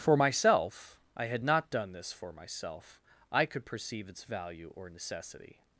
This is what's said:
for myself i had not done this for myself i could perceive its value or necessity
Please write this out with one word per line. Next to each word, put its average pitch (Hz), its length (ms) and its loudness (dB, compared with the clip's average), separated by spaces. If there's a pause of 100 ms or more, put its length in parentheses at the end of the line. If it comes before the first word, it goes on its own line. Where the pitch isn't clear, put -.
for 151 160 8
myself 139 800 4 (200)
i 117 100 -4
had 117 180 -4
not 156 280 2
done 104 220 -2
this 87 200 -10
for 90 180 -10
myself 80 720 -10 (320)
i 147 140 4
could 139 180 -6
perceive 107 460 -8
its - 140 -14
value 87 520 -8
or 92 140 -12
necessity - 720 -10 (180)